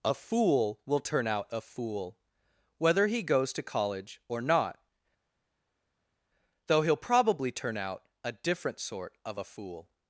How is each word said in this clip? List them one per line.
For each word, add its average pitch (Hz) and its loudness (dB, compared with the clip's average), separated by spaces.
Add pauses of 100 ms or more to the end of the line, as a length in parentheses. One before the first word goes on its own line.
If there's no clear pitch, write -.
A 117 2
fool 143 2
will 143 2
turn 135 -2
out 107 -2
a 113 -4
fool, 104 -8 (640)
whether 170 4
he 220 0
goes 139 2
to - -4
college 104 -4
or 117 -4
not, 131 0 (1900)
though 156 4
he'll 156 2
probably 208 2
turn 117 -6
out 95 -6 (160)
a 120 -4
different 151 -4
sort 92 -10
of 104 -8
a 98 -6
fool. 87 -14 (200)